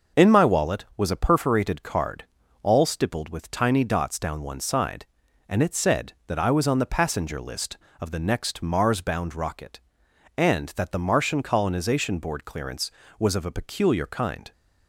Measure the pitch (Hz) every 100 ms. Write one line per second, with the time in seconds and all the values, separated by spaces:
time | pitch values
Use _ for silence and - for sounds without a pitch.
0 | _ - 190 214 151 85 76 98 - -
1 | 95 92 - 170 139 113 98 82 - 87
2 | 69 - - _ _ _ 98 120 156 -
3 | - 80 80 82 - - 120 135 117 104
4 | 69 - 80 76 69 67 - 139 73 -
5 | - _ _ _ - 101 165 - 190 69
6 | 60 _ - 78 95 151 143 131 123 -
7 | 170 - 80 73 62 58 - - _ _
8 | 85 82 85 123 - - 85 87 110 104
9 | 90 85 85 82 80 - - - _ _
10 | _ _ _ - 170 90 73 - 92 92
11 | 87 127 - 151 - 113 101 90 87 143
12 | - 90 82 76 - - 67 64 - _
13 | - - 107 92 85 - - - 202 101
14 | - - 113 - - _ _ _